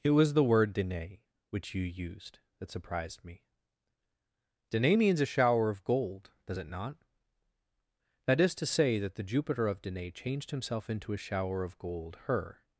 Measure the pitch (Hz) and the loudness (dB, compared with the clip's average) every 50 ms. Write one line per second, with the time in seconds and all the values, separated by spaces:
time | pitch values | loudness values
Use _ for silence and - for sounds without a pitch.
0 | - 143 147 151 156 147 143 151 143 120 113 110 110 104 98 104 95 92 92 85 | 4 6 6 6 6 6 6 4 6 6 6 6 6 4 2 -2 -2 -2 -4 -6
1 | 82 92 98 - _ _ _ _ _ _ - 101 - - - 95 92 90 87 92 | -6 -8 -12 -18 _ _ _ _ _ _ -6 -6 -6 -4 -4 -4 -4 -4 -4 -6
2 | 87 85 - - - - - _ _ _ _ _ 98 - - 90 - - 87 85 | -8 -8 -10 -12 -16 -20 -20 _ _ _ _ _ -14 -10 -10 -10 -8 -6 -6 -6
3 | 82 82 - - - 85 87 - _ _ _ _ _ _ _ _ _ _ _ _ | -6 -6 -12 -16 -16 -18 -18 -18 _ _ _ _ _ _ _ _ _ _ _ _
4 | _ _ _ _ _ _ _ _ _ _ _ _ _ _ - 110 117 143 196 226 | _ _ _ _ _ _ _ _ _ _ _ _ _ _ -2 2 4 4 4 6
5 | 226 202 185 151 143 - - 139 127 123 120 117 110 110 104 98 _ - 120 135 | 6 4 4 4 0 0 4 4 4 6 6 4 2 2 0 -2 _ 0 0 2
6 | 123 92 95 95 - - _ _ _ - 95 92 82 78 87 90 101 127 156 _ | 0 -4 -6 -12 -16 -20 _ _ _ -8 -8 -6 -6 -8 -8 -8 -8 -8 -10 _
7 | _ _ _ _ _ _ _ _ _ _ _ _ _ _ _ _ _ _ _ _ | _ _ _ _ _ _ _ _ _ _ _ _ _ _ _ _ _ _ _ _
8 | _ _ _ _ _ - 131 143 180 180 - - - - - - 151 131 113 104 | _ _ _ _ _ 0 4 4 4 2 0 -4 -6 -2 2 2 2 2 2 0
9 | 101 98 - - 104 92 110 143 147 - 131 123 113 104 98 - - 98 92 92 | -2 -4 -6 -8 -6 -2 -2 -2 0 0 -2 0 0 0 -2 -4 -6 -8 -6 -6
10 | 90 87 - - - 127 135 143 - - 151 135 - - 117 113 - - 110 104 | -8 -8 -12 -8 -6 -6 -6 -6 -6 -6 -8 -8 -4 -4 -6 -6 -4 -4 -6 -6
11 | - - 104 98 - - 98 95 95 95 95 95 92 90 - _ - 87 87 85 | -4 -6 -6 -6 -6 -4 -4 -2 -2 -2 -2 -4 -4 -6 -8 _ -8 -6 -6 -6
12 | 80 82 82 - - - 131 104 87 - - _ _ _ _ | -8 -10 -14 -12 -4 -2 -2 -2 -2 -6 -14 _ _ _ _